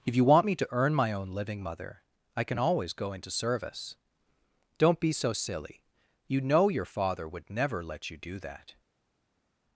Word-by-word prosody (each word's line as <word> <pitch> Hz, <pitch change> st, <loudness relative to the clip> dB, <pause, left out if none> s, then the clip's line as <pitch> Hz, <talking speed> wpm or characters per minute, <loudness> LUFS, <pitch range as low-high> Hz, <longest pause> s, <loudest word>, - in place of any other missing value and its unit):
"If 125 Hz, -, -2 dB
you 125 Hz, -, +6 dB
want 150 Hz, +9 st, +8 dB
me 200 Hz, -3 st, +1 dB
to -, -, -2 dB
earn 135 Hz, +5 st, +2 dB
my 130 Hz, -6 st, +3 dB
own 95 Hz, -2 st, -6 dB
living, 105 Hz, +1 st, -6 dB
mother, 90 Hz, 0 st, -10 dB, 0.3 s
I -, -, -1 dB
can -, -, -4 dB
always 85 Hz, -1 st, +1 dB
go 100 Hz, -1 st, -6 dB
into 95 Hz, -1 st, -11 dB
service." 120 Hz, +4 st, -3 dB, 0.8 s
"Don't 165 Hz, +1 st, +5 dB
be 160 Hz, -2 st, +2 dB
so 125 Hz, -6 st, -1 dB
silly, -, -, -6 dB, 0.4 s
you 135 Hz, -, 0 dB
know 155 Hz, +9 st, +5 dB
your 200 Hz, -, -2 dB
father 95 Hz, -5 st, -3 dB
would 85 Hz, +2 st, -13 dB
never 115 Hz, -4 st, -2 dB
let 75 Hz, -2 st, -9 dB
you -, -, -13 dB
do 90 Hz, +3 st, -11 dB
that." -, -, -14 dB
110 Hz, 185 wpm, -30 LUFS, 95-140 Hz, 0.8 s, want